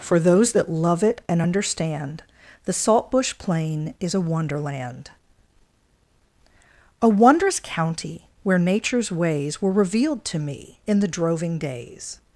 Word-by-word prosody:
For 175 -2 +2
those 180 +7 +5
that 180 - +1
love 170 +2 0
it 225 +2 +2
and 170 -1 +1
understand, 160 -4 -2 0.4
The 185 - -1
saltbush 235 +7 +2
plain 155 -4 -4
is 180 -2 -4
a 195 - 0
wonderland. 145 -6 -5 1.9
A 230 - +6
wondrous 290 - +6
county, 165 0 -5 0.2
where 190 -3 +2
Nature's 210 +5 0
ways 155 -4 -2
Were 195 -1 +1
revealed 220 - +1
to 165 - -4
me 145 -2 -10
in 205 -1 +2
the 205 - +1
droving 165 +1 -2
days. 130 -7 -10
175 Hz, 130 wpm, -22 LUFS, 160-205 Hz, 1.9 s, A